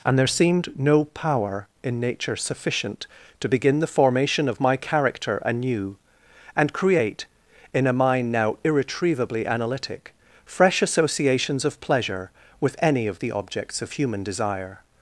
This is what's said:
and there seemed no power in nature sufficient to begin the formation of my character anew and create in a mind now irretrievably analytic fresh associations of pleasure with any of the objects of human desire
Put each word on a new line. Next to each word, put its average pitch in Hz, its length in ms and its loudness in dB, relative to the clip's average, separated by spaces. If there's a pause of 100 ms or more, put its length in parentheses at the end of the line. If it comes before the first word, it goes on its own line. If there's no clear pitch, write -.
and 131 120 4
there 131 100 4
seemed 175 520 2
no 147 260 4
power 104 640 -4 (160)
in 120 160 -2
nature 120 360 -4
sufficient - 720 -6 (340)
to 113 100 -4
begin 135 300 2
the 160 80 -2
formation 135 600 2
of 110 120 -4
my 131 180 2
character 135 680 -2
anew 117 520 -2 (600)
and 151 180 2
create 165 520 0 (480)
in 135 120 2
a 127 80 2
mind 127 380 2
now 110 320 0
irretrievably 135 840 0
analytic 117 680 -6 (320)
fresh - 360 2
associations 139 840 2
of 139 140 -2
pleasure 101 500 -2 (300)
with 139 220 0
any 139 240 2
of 101 140 -4
the 117 120 -4
objects - 500 -6
of - 120 -8
human 110 300 -2
desire 95 580 -6 (200)